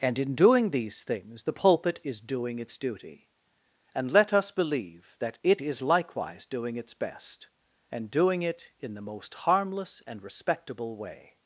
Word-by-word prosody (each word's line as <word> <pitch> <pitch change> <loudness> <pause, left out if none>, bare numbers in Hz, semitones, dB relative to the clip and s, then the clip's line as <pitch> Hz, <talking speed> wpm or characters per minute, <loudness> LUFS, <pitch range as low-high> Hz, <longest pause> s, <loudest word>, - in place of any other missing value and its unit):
And 130 -2 +1
in 135 0 -1
doing 230 - +7
these 115 -6 -2
things 110 +1 -6
the 155 - -2
pulpit 175 -2 +4
is 125 -7 -4
doing 120 0 -4
its 115 - -4
duty, 125 -7 -8 0.7
and 130 -1 -3
let 210 +1 +7
us 200 0 +4
believe 130 - -4
that 115 -1 -5
it 195 -1 +5
is 140 -2 -2
likewise 170 +5 0
doing 120 -2 -5
its 120 - -7
best, - - -8 0.4
and 110 -2 -8
doing 180 +5 +3
it 170 0 -5
in 130 -7 -9
the 105 - -12
most 105 -1 -7
harmless 195 0 0
and 110 -3 -12
respectable 115 +3 -3
way. 105 0 -13
130 Hz, 170 wpm, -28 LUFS, 115-175 Hz, 0.7 s, doing